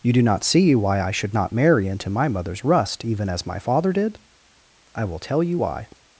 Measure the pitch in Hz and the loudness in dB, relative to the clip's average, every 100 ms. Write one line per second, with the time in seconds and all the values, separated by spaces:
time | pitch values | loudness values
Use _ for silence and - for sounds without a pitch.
0 | 120 120 120 98 - 165 185 127 101 98 | 4 4 4 2 2 4 4 4 2 0
1 | 95 98 101 107 92 110 156 139 95 95 | 0 -4 -2 -2 -2 2 4 4 0 -4
2 | - 104 147 95 87 92 135 165 101 - | -4 -2 -2 -2 -6 -4 0 2 0 -6
3 | 117 107 98 90 - 87 - 131 185 190 | -6 -4 -2 -4 -6 -8 -2 0 0 -2
4 | 214 214 _ _ _ _ _ _ _ - | -4 -6 _ _ _ _ _ _ _ -6
5 | 107 82 - 143 170 175 92 67 117 - | -6 -6 -4 -2 0 -2 -4 -6 -12 -20
6 | _ | _